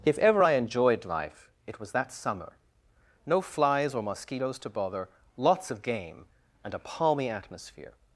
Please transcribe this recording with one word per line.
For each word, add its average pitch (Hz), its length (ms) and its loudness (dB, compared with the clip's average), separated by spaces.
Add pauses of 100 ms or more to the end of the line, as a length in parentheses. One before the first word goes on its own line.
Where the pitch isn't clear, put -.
If 151 140 2
ever 208 260 6
I 170 120 6
enjoyed 123 520 4
life 80 460 -6 (160)
it - 140 -12
was 104 140 -12
that 127 200 -2
summer. 95 400 -6 (720)
No 175 160 2
flies 143 540 2
or 120 80 -2
mosquitoes 127 580 -6
to 117 100 -10
bother, 95 380 -4 (300)
lots 170 320 2
of 113 100 -6
game 104 460 -8 (360)
and 101 120 -10
a 92 40 -8
palmy 143 520 -2
atmosphere. - 680 -12 (200)